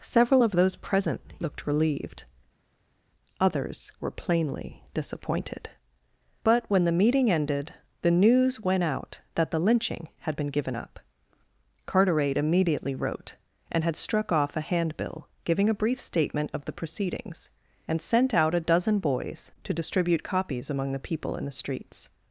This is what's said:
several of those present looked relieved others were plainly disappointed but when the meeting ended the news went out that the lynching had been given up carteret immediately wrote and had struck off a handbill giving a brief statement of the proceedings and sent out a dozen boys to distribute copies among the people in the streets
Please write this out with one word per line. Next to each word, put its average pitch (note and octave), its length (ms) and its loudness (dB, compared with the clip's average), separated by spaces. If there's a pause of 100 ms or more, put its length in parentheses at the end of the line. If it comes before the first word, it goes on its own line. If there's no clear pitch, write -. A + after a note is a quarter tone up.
several B3 400 4
of A3 100 2
those F#3 260 2
present F#3+ 440 -2 (180)
looked - 280 -6
relieved D3+ 560 -2 (1160)
others - 580 -2
were - 120 -4
plainly - 840 -4
disappointed - 800 -6 (760)
but A#3+ 240 4
when F#3 160 4
the E3+ 80 2
meeting A3+ 380 4
ended D3 420 0 (300)
the E3+ 80 4
news A#3+ 500 4
went F#3 240 0
out - 360 -4 (160)
that E3 160 2
the E3 60 0
lynching F#3+ 520 0 (100)
had D3 160 -2
been C#3+ 120 -2
given C3+ 280 -2
up - 240 -10 (880)
carteret D3+ 500 2
immediately D#3 560 2
wrote C3 440 -6 (340)
and D#3+ 140 0
had E3 100 0
struck - 380 -2
off D3 240 0
a D3+ 100 -4
handbill - 640 -2 (160)
giving F#3+ 240 2
a A3 60 2
brief A#3 260 -2
statement - 540 -2
of C#3+ 100 -6
the - 80 -8
proceedings - 760 -6 (360)
and D#3+ 140 0
sent B3+ 320 2
out D#3+ 220 2
a E3+ 60 2
dozen F3 360 2
boys - 540 -2 (120)
to E3 120 -4
distribute E3+ 480 0
copies C#3+ 480 -4
among C#3 200 -2
the C3+ 80 -4
people - 380 -4
in - 80 -4
the C#3+ 60 -4
streets - 580 -8 (220)